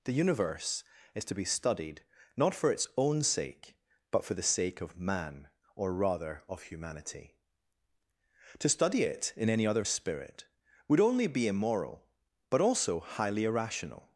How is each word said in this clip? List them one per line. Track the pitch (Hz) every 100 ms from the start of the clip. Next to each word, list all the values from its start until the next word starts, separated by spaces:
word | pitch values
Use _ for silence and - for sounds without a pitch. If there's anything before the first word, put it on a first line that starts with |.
The | -
Universe | 127 185 147 87 78 - - - - -
is | 107
to | -
be | 98
studied | 92 - 127 92 78 76 _ _ -
not | - 165
for | - 151
its | 113 - -
own | 143 151
sake, | 139 - 69 - - _ _ _ _
but | -
for | -
the | 92
sake | - - 90 -
of | 85 87
Man | 90 95 78 71 71 _ _
or | - 98
rather | 92 98 87 80 76 -
of | 92
Humanity. | - 82 82 76 - - - _ _ _ _ _ _ _ _ _ _ _ - -
To | 147
study | - 165 240
it | 101 - -
in | - 110
any | 113 107
other | 107
spirit | 101 - - 76 69 - - _ _ _ -
would | 151
only | 214 254 214
be | 131 113
immoral, | 98 110 107 67 - _ _ _ _ _
but | -
also | 202 254 - 85
highly | - - 104 104
irrational. | 110 113 113 - 78 - -